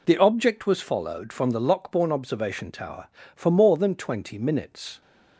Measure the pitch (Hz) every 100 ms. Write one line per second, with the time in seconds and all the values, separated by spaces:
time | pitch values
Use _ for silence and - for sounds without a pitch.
0 | - 165 196 226 240 220 - 185 - 113
1 | 82 85 113 - 127 117 127 185 - 180
2 | 170 147 127 110 107 - 95 - 92 -
3 | - - - _ 170 175 214 156 196 180
4 | - 113 92 104 127 143 - - - -
5 | _ _ _